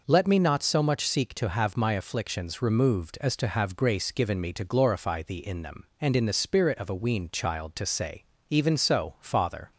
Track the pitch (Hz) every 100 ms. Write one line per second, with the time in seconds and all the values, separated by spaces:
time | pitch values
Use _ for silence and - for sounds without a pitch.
0 | - 160 190 196 170 143 - 156 151 147
1 | - - 127 - 107 101 107 120 113 101
2 | - 120 - - 85 - 120 110 131 101
3 | 80 - 139 - 113 110 101 92 127 98
4 | - - 110 95 87 - 92 123 131 95
5 | 95 82 78 90 - 87 78 76 - _
6 | 147 127 110 - - 190 170 123 98 92
7 | 120 110 85 - 90 80 80 - 101 -
8 | 80 - _ _ _ 151 147 156 - 131
9 | 80 - - 113 87 78 95